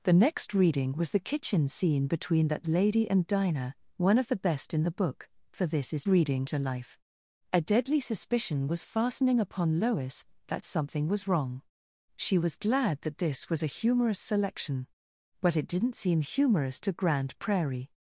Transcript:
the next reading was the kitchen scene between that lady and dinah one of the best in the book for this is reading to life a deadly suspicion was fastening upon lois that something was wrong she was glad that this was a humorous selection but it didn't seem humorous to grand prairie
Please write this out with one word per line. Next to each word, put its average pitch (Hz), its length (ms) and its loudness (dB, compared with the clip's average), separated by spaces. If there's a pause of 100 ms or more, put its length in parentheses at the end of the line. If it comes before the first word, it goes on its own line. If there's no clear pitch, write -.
the 180 100 4
next 208 420 2
reading 143 380 2
was 160 180 -2
the 202 80 2
kitchen 185 480 0
scene 143 400 0
between 160 400 0
that 151 200 -4
lady 208 400 2
and 185 200 2
dinah 165 480 -2 (220)
one 190 200 4
of 254 120 0
the 208 120 -2
best 160 320 -2
in 156 80 2
the 170 160 -2
book - 320 -4 (220)
for - 160 -2
this 147 260 -2
is 147 140 -2
reading 147 380 2
to 143 140 -4
life 131 400 -6 (540)
a 175 80 4
deadly 247 400 0
suspicion 170 680 -2
was 165 160 -4
fastening 247 560 0
upon 170 400 0
lois 170 460 -2 (220)
that - 180 -6
something 147 420 -2
was 196 220 -2
wrong 135 320 0 (560)
she - 200 0
was 165 200 0
glad 220 460 0
that 151 160 -6
this 156 300 -2
was 165 140 0
a 151 120 -4
humorous 240 440 0
selection 190 680 -2 (520)
but 170 160 2
it 147 140 0
didn't 214 260 -2
seem 170 260 2
humorous 156 600 0
to 196 100 -2
grand 147 480 -2
prairie 139 520 -2 (140)